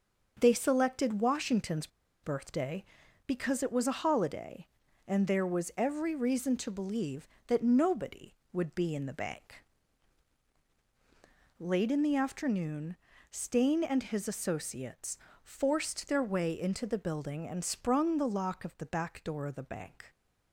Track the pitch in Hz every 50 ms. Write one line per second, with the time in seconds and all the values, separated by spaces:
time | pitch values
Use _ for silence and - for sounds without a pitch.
0 | _ _ _ _ _ _ _ - - 240 233 - - 294 262 262 254 262 254 -
1 | 277 233 220 202 220 247 277 302 - - 254 208 - - 165 156 147 - _ _
2 | _ _ _ _ _ - 143 135 - - - 156 131 135 160 190 - - - -
3 | - - _ _ _ - 269 - - 247 277 247 277 - - 247 240 269 254 -
4 | - 320 311 233 180 143 - - - - - - - _ _ _ _ _ _ _
5 | _ - 196 196 196 190 196 190 190 180 175 175 170 - - - 226 277 294 302
6 | 311 330 320 285 240 247 269 247 - 269 254 - - 233 190 196 190 190 208 233
7 | 190 143 131 147 - _ _ _ _ - 240 240 - 240 240 254 311 370 359 220
8 | - - - - - - _ _ _ _ - 180 175 151 - - 175 165 156 143
9 | 139 135 - - - - - - _ - - - _ _ _ _ _ _ _ _
10 | _ _ _ _ _ _ _ _ _ _ _ _ _ _ _ _ _ _ _ _
11 | _ _ _ _ - _ _ _ _ _ _ _ 165 175 180 180 214 226 285 285
12 | 294 294 285 269 269 269 - - 311 277 214 185 170 151 151 147 151 165 180 _
13 | _ _ - - - _ - - - - - 240 254 269 302 330 330 302 269 262
14 | 247 - 226 208 196 - 202 - - 196 165 151 - - - 127 131 120 - _
15 | - - - - - - - - _ - - - 277 269 294 311 - - - -
16 | - - 285 285 262 208 190 185 170 165 165 - 175 185 190 - 247 208 233 202
17 | - 175 156 151 139 151 143 151 165 - 160 175 170 - - - - 240 247 285
18 | 320 339 330 294 285 247 202 190 190 185 180 - - 170 _ - 160 - - 165
19 | 165 170 _ - _ - 151 147 143 143 135 - 131 _ - - 98 - - _
20 | - - _ _ _ _ _ _ _ _